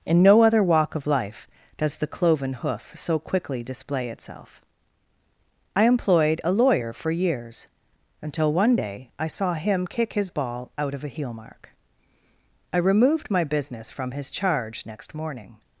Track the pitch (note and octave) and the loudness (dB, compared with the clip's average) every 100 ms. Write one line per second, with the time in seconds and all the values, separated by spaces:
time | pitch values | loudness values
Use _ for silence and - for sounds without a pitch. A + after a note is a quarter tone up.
0 | - E3+ F#3+ G#3+ A3+ A3 F#3 D#3+ D3+ D3+ | 4 6 8 8 8 4 4 4 2 -4
1 | D3 C#3 G#2 - - _ _ - D3+ - | 0 0 -2 -10 -20 _ _ -4 -2 0
2 | D3+ - E3+ D3+ C3+ B2+ D#3 A2 - - | -4 0 2 2 0 -4 -4 -4 -8 -6
3 | - D#3+ - F#3 - B2+ A#2+ B2+ - C#3 | -2 -2 0 -4 -2 -6 -4 -8 -4 -4
4 | A#2+ A2+ - - - - _ _ _ _ | -4 -8 -12 -12 -16 -20 _ _ _ _
5 | _ _ _ _ _ _ _ F#3 A3+ B3 | _ _ _ _ _ _ _ 2 4 4
6 | - E3+ D#3 D#3 F3 G3+ C4 E3 A#2 A2+ | 4 4 4 2 0 2 4 2 -2 -6
7 | D#3+ E3 F#3 B2+ A#2 A2+ - _ _ _ | -4 -2 -2 -2 -6 -10 -10 _ _ _
8 | _ _ D3+ - D#3 D#3+ A3+ A#3 G#2+ G#2 | _ _ -8 0 0 2 2 2 -2 -10
9 | B2+ - D#3+ - F#3+ D#3+ F3+ F#3 F3+ - | -14 -8 -6 -2 -2 -2 -2 -2 -2 -4
10 | A3+ G#3 F#3+ - B2+ B2 B2+ - C#3+ C3+ | -2 -2 -4 -4 -4 -6 -8 -6 -4 -4
11 | C#3+ D#3 C3 A2+ A2+ - - _ _ _ | -8 -6 -6 -8 -14 -20 -20 _ _ _
12 | _ _ _ _ _ _ _ F3+ F3+ G3+ | _ _ _ _ _ _ _ 0 2 4
13 | B3+ D#4 - G3 D3+ D3+ C#3 A2+ A2+ - | 4 2 -2 -2 0 -2 -4 -8 -8 -6
14 | B2+ C3+ C3+ - G3 D3 A2+ A#2 - A2 | -8 -6 -6 -4 -2 -2 -4 -10 -12 -12
15 | - D#3 D#3 B2+ G2 G#2+ _ _ | -12 -10 -8 -10 -16 -20 _ _